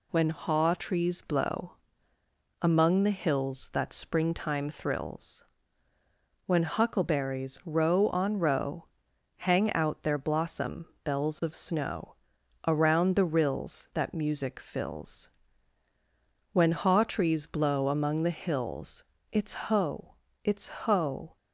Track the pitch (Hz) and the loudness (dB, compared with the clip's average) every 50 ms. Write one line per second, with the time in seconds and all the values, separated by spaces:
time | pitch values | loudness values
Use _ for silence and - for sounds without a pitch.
0 | _ _ - 165 160 156 160 - - - 156 156 160 165 175 - - - 180 175 | _ _ 0 2 2 2 0 -2 -2 0 2 2 4 2 2 0 -4 -4 -2 0
1 | 170 175 175 - - - 147 139 135 - - - - 175 - _ _ _ _ _ | 0 0 -2 -4 -6 -2 0 0 0 0 -2 -6 -8 -10 -16 _ _ _ _ _
2 | _ _ _ _ _ _ _ _ _ _ _ _ - 170 165 160 160 165 180 190 | _ _ _ _ _ _ _ _ _ _ _ _ 2 4 6 6 6 6 4 4
3 | 202 208 202 - - 175 143 139 135 135 131 - - - - 143 131 - - - | 2 2 0 0 0 0 0 2 0 -2 -4 -6 -10 -4 -2 -4 -2 -2 -4 -6
4 | - _ - 160 160 165 170 - - 156 147 143 143 147 - - - 147 131 - | -4 _ 0 0 0 0 -2 -4 -4 -4 -4 -4 -4 -6 -8 -6 -4 -4 -4 -2
5 | 73 78 - - - - - - _ _ _ _ _ _ _ _ _ _ _ _ | -4 -8 -10 -10 -10 -12 -12 -14 _ _ _ _ _ _ _ _ _ _ _ _
6 | _ _ _ _ _ _ _ _ _ - 185 170 165 160 - - 226 233 - - | _ _ _ _ _ _ _ _ _ 2 2 2 2 0 2 0 0 2 2 -2
7 | 165 - 160 143 135 135 135 131 131 135 - - - 170 151 160 156 160 175 190 | 0 0 0 -2 0 -2 -4 -4 -6 -6 -8 -10 -10 -2 0 0 2 2 4 2
8 | 208 - - 180 190 202 214 202 170 156 139 127 - 139 - 165 - _ _ _ | 2 2 0 0 -2 0 0 0 2 2 2 2 0 -4 -6 -10 -16 _ _ _
9 | _ _ _ _ _ _ _ _ - 190 180 185 208 - - 165 160 156 - _ | _ _ _ _ _ _ _ _ 0 2 2 4 2 2 0 0 0 0 -2 _
10 | - 156 147 143 - 156 151 156 165 165 - - 139 - 76 - 165 _ _ _ | -2 -2 -2 0 0 0 0 0 0 -2 -4 -4 -4 -6 -6 -10 -12 _ _ _
11 | _ 143 139 139 147 156 156 - 170 156 - - - - 170 151 139 - 85 80 | _ -2 -2 0 0 -2 -2 -2 -4 -4 -4 -6 -6 -2 -2 -2 -2 -4 -6 -8
12 | - - - _ _ _ _ _ _ _ _ _ - 165 160 151 160 156 156 165 | -10 -14 -18 _ _ _ _ _ _ _ _ _ 0 0 2 4 4 4 6 4
13 | 180 190 180 196 190 165 151 165 156 143 131 131 139 - - - - _ _ 165 | 4 4 4 4 2 4 4 4 4 4 0 -2 -4 -8 -10 -14 -16 _ _ -4
14 | 143 - - 160 156 151 151 - 139 127 - - - - - 131 98 69 73 78 | -4 -2 -2 -2 -2 0 0 -2 -4 -6 -6 -10 -18 -8 -6 -4 -4 -4 -6 -10
15 | - - - - - - _ _ _ _ _ _ _ _ _ _ _ _ _ _ | -10 -8 -8 -8 -10 -10 _ _ _ _ _ _ _ _ _ _ _ _ _ _
16 | _ _ _ _ _ _ _ _ _ _ _ 185 170 165 170 - - 185 185 202 | _ _ _ _ _ _ _ _ _ _ _ 4 4 4 2 2 2 4 4 4
17 | 226 - - - 175 165 160 156 147 - - 147 151 143 143 139 135 139 143 151 | 4 2 0 0 0 2 0 0 -2 -6 -2 0 0 2 2 2 0 0 0 0
18 | 147 147 151 156 160 170 160 - - 180 156 131 120 95 69 73 - - - - | 0 0 0 0 0 -2 -2 -2 -4 -2 -2 -2 -2 -4 -6 -8 -8 -10 -10 -10
19 | _ _ _ _ _ _ - 214 208 - - - - - 220 208 185 147 - - | _ _ _ _ _ _ -2 -2 -2 -2 -6 -6 -2 0 0 0 2 0 -4 -8
20 | - - _ _ _ _ _ _ _ 208 208 - - - - - - - 208 185 | -12 -18 _ _ _ _ _ _ _ -2 -2 0 -4 -8 -8 -6 0 0 2 2
21 | 165 143 135 - - 160 _ _ _ _ | 2 -2 -4 -6 -10 -12 _ _ _ _